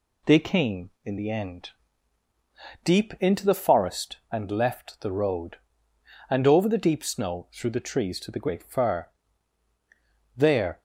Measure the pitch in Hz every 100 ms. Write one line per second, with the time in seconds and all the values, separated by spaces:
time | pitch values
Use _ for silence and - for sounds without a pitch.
0 | _ _ - 156 - 185 127 92 87 _
1 | 113 101 104 110 98 87 - _ _ _
2 | _ _ _ _ _ _ - - - 185
3 | 214 - 185 196 196 180 - 127 92 -
4 | - - _ 113 101 104 120 - - -
5 | 104 95 101 90 85 - _ _ _ _
6 | _ - - 131 135 160 208 214 180 151
7 | - - 95 87 - - 120 117 - 139
8 | 98 87 - - - 85 - - 120 87
9 | - _ _ _ _ _ _ _ _ _
10 | _ _ _ 120 151 131 90 -